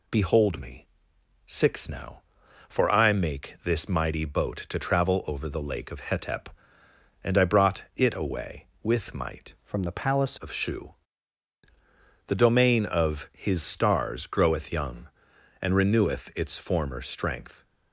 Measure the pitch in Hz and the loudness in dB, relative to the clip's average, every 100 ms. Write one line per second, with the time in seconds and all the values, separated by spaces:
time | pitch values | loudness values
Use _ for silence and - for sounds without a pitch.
0 | _ 113 92 113 104 67 64 - _ _ | _ -2 4 4 4 -2 -12 -16 _ _
1 | _ _ _ _ - - 147 - - - | _ _ _ _ -4 2 2 2 -4 -6
2 | 65 - _ _ _ - - - 87 104 | -12 -16 _ _ _ -20 -8 0 2 6
3 | 110 101 85 69 - - 87 85 - 85 | 4 4 0 -4 -10 -8 0 0 2 0
4 | 80 78 76 85 67 - - 87 - 87 | 0 -2 -2 -2 -4 -6 -8 -8 0 0
5 | 87 92 - 71 76 78 73 64 - 71 | 2 0 -2 -6 -6 -6 -6 -6 -8 -12
6 | - 90 - 62 - - _ _ _ _ | -6 -6 -4 -8 -10 -20 _ _ _ _
7 | _ _ - 95 90 104 98 92 - - | _ _ 0 2 6 6 4 2 -10 0
8 | 127 98 76 60 52 - _ _ 107 117 | 0 0 -4 -6 -8 -14 _ _ -2 -2
9 | - 65 60 - - - _ 104 87 - | -2 -8 -10 -10 -20 -20 _ -4 -4 -4
10 | 135 139 135 - - - - 60 - _ | -2 0 -2 -4 -8 -4 -4 -6 -12 _
11 | _ _ _ _ _ _ _ _ _ _ | _ _ _ _ _ _ _ _ _ _
12 | _ _ - 95 117 120 127 120 104 87 | _ _ -8 2 4 6 4 2 0 0
13 | 80 76 - _ - 87 - - 110 85 | 0 -2 -10 _ -2 2 4 4 2 2
14 | 55 58 - - 85 80 - 82 69 58 | -2 -8 -4 2 2 2 -4 -4 -4 -8
15 | - _ _ _ _ _ - 95 98 113 | -18 _ _ _ _ _ 0 2 4 4
16 | 90 65 - - 82 - - 87 71 64 | 2 0 -6 -6 -2 -2 0 -2 -2 -6
17 | - - 85 62 58 - _ _ _ | -6 -4 -4 -6 -12 -20 _ _ _